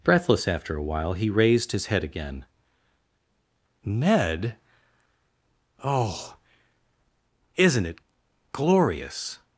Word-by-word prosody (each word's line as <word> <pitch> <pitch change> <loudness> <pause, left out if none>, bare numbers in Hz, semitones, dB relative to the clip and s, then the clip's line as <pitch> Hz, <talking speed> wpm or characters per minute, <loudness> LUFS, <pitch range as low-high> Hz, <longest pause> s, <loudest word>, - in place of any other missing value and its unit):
Breathless 175 0 +4
after 80 - -3
a 75 - -6
while 80 +3 -3
he 110 +4 -2
raised 115 +3 +4
his 100 -2 -3
head - - 0
again. 70 -4 -9 1.4
"Ned! 115 - +1 1.3
Oh, 125 -10 -3 1.2
isn't 170 - +5
it 80 0 -10 0.5
glorious!" 175 +4 +1
110 Hz, 90 wpm, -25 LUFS, -, 1.4 s, isn't